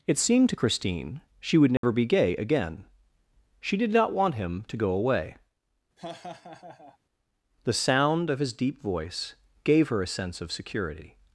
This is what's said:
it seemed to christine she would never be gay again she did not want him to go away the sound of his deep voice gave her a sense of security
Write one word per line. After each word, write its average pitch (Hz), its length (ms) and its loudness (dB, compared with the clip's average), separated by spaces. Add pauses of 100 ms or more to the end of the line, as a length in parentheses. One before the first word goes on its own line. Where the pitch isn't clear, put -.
it 151 100 2
seemed 247 320 4
to 196 60 0
christine 92 680 -2 (180)
she - 180 2
would 143 140 8
never 123 200 2
be 117 140 2
gay 117 320 2
again 104 480 -2 (760)
she - 160 -4
did 214 160 0
not 226 220 2
want 190 220 0
him 92 340 -4
to 120 80 -8
go 104 140 0
away 98 440 -2 (2250)
the 117 100 -2
sound 151 560 2
of 135 100 -2
his 131 140 -2
deep - 280 -4
voice 85 540 -6 (280)
gave 151 240 4
her 107 140 0
a 90 60 -4
sense 90 340 -8
of 85 100 -8
security - 680 -8 (160)